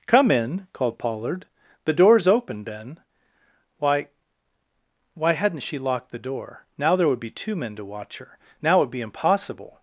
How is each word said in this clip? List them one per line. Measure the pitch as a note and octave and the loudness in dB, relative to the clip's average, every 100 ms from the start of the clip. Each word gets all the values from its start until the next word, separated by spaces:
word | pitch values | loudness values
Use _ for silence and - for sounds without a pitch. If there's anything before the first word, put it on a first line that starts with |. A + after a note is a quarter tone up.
| - | 6
"Come | B3+ C4 | 4 6
in," | B2+ A2+ F#3 - | 2 0 -6 -10
called | - B2 - | -4 -4 -2
Pollard. | A#2 A2 A#2+ F#3 - _ _ _ | -6 -4 -6 -6 -12 _ _ _
"The | - | -4
door's | D3+ F#3+ A3+ F3 | 4 6 6 4
open, | A#3 - G#2+ | 2 0 -10
Ben." | G#2+ G#2+ A2+ D#3+ _ _ _ _ _ _ _ _ | -10 -12 -14 -18 _ _ _ _ _ _ _ _
Why, | C#3+ C#3+ - _ _ _ _ _ _ _ _ _ _ | 0 0 -2 _ _ _ _ _ _ _ _ _ _
why | - D#3+ | -2 0
hadn't | D3+ G3+ E3 | 2 0 -2
she | - C#3+ | -8 -4
locked | C3 B2+ _ | -2 -4 _
the | A#2 | -10
door? | B2 C3 A2 - _ - | -8 -8 -10 -16 _ -2
Now | D3 | 0
there | F#3 E3 | 2 2
would | A#2+ | 0
be | A#2 | -4
two | - - | -8 -8
men | G3+ A#2 | -6 -6
to | G#2+ | -8
watch | G2+ G#2 G#2 - | -10 -12 -12 -16
her, | - _ _ _ | -18 _ _ _
now | D3+ F#3 | 2 2
it | |
would | C3 | 2
be | B2 | -4
impossible... | A2 - E3 G3 - F#2 G2+ _ | -8 -2 2 2 -2 -10 -14 _